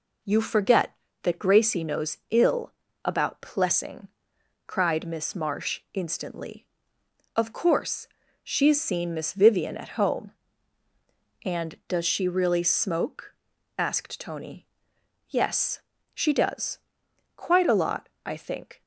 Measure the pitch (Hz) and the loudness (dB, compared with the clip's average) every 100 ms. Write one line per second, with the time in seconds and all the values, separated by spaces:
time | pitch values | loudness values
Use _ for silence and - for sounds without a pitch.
0 | _ _ - 214 214 214 202 214 - _ | _ _ 0 0 2 0 6 4 4 _
1 | _ _ - - 180 202 220 170 160 147 | _ _ -4 0 6 6 6 -2 -2 -4
2 | 151 - _ 233 185 147 - _ _ _ | -4 -8 _ 4 4 2 -6 _ _ _
3 | - 160 151 - - - 180 - - - | -4 0 -2 -4 -8 -2 0 0 -4 -12
4 | - _ _ _ _ _ - - 175 160 | -18 _ _ _ _ _ -8 -2 0 0
5 | 165 160 - - 156 - - - _ 196 | -4 -6 -6 -4 -4 -4 -6 -8 _ -8
6 | 170 - - - - - _ _ _ _ | -6 -6 -10 -10 -12 -12 _ _ _ _
7 | _ _ _ - 226 - 349 302 - - | _ _ _ -4 -4 0 2 2 0 -10
8 | - _ _ _ - - 294 285 - 175 | -12 _ _ _ -8 2 4 4 0 -2
9 | 175 160 156 196 214 196 - - 151 - | -2 -4 -6 6 6 6 -4 -6 -8 -2
10 | 190 - - _ _ _ _ _ _ _ | 0 0 -8 _ _ _ _ _ _ _
11 | _ _ _ _ 196 175 165 - _ 175 | _ _ _ _ -6 -4 -4 -10 _ -2
12 | 170 - 180 180 180 175 175 - 202 165 | -2 -2 0 2 2 2 0 -2 0 0
13 | 240 - - _ _ _ _ - 165 - | -2 -6 -20 _ _ _ _ -4 -4 -4
14 | - - - 151 147 180 _ _ _ _ | -8 -14 -10 -10 -10 -14 _ _ _ _
15 | _ _ _ 254 - - - - _ _ | _ _ _ 0 2 0 -4 -8 _ _
16 | _ - - 277 185 - - - _ _ | _ -2 0 2 0 -2 -10 -10 _ _
17 | _ _ _ - - 359 349 208 160 - | _ _ _ -18 2 4 4 2 0 -4
18 | _ _ - 156 - - - - | _ _ -10 -10 -8 -8 -10 -20